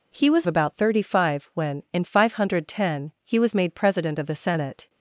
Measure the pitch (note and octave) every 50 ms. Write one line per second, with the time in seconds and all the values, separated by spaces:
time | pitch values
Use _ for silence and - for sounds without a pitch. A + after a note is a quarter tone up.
0 | _ _ _ - C#4+ C#4+ D#4 E4+ D#4+ F3 D#3+ E3+ D3+ D3 _ - G#3+ A3+ G#3+ A3
1 | G3 - - F#3+ F3+ D#3+ D3 C#3+ - _ _ E3+ D#3 D3 C#3 C#3+ - _ - F3+
2 | F3 - - G3+ G#3+ A#3 - - G3+ F#3+ F#3+ E3+ D#3 - - - G#3 F3 D3+ C#3+
3 | C#3 D#3 _ _ _ _ - A3+ A#3 A3+ - G3 F3+ E3+ _ - - G3 F#3+ F3+
4 | D#3+ D#3+ D3+ D#3+ D3 D3+ D#3 - - F#3 E3+ D#3+ C#3+ C3+ - - - _ _ _